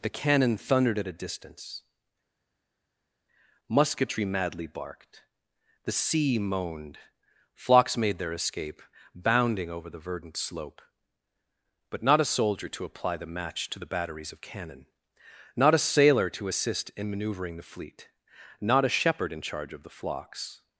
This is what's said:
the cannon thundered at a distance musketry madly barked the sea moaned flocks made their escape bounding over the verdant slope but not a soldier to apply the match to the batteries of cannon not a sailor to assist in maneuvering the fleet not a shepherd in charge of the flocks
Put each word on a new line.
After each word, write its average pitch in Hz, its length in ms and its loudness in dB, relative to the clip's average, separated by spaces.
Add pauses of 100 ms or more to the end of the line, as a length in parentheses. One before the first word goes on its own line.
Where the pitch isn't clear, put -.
the 110 80 -4
cannon 135 480 2
thundered 127 400 2
at 95 100 -4
a 90 60 -6
distance - 720 -12 (1900)
musketry 123 560 2
madly 90 420 -2
barked - 560 -12 (640)
the 143 80 -2
sea 147 440 2
moaned 87 600 -2 (560)
flocks - 420 6
made 104 220 2
their 87 140 -2
escape 80 500 -6 (320)
bounding 110 560 2
over 85 180 -8
the 80 120 -12
verdant 85 360 -8
slope 78 440 -8 (1080)
but - 120 -8
not 143 180 6
a - 140 0
soldier 104 340 0
to - 160 -8
apply 87 320 -4
the 80 100 -8
match 85 440 -6
to - 80 -8
the 90 80 -10
batteries 82 460 -6
of - 80 -20
cannon 78 460 -12 (680)
not 143 200 6
a 151 120 0
sailor 135 440 6
to 98 180 -6
assist - 500 -4
in 104 140 -4
maneuvering 98 440 -4
the 82 140 -14
fleet - 400 -14 (500)
not 127 240 4
a 123 60 2
shepherd 95 420 0
in 80 100 -8
charge 76 320 -8
of 73 100 -14
the - 100 -16
flocks - 680 -8 (180)